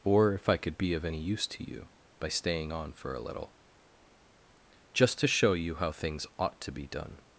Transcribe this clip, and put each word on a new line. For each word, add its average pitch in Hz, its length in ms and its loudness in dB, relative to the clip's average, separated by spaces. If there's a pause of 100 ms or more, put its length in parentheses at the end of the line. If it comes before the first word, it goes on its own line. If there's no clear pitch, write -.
Or 101 300 6
if 98 160 0
I 92 80 4
could 82 200 -4
be 90 160 0
of 80 120 -2
any 80 140 -2
use 92 280 -2
to - 220 -10
you - 200 -12 (300)
by 80 100 -2
staying 80 420 -2
on 78 220 -6
for 65 200 -8
a 60 80 -6
little, - 320 -10 (1400)
just - 260 4
to 143 80 4
show 104 260 4
you 85 220 -2
how 78 160 -2
things 78 340 -4 (120)
ought - 240 -2
to - 100 -8
be 71 140 -8
done 76 340 -10 (200)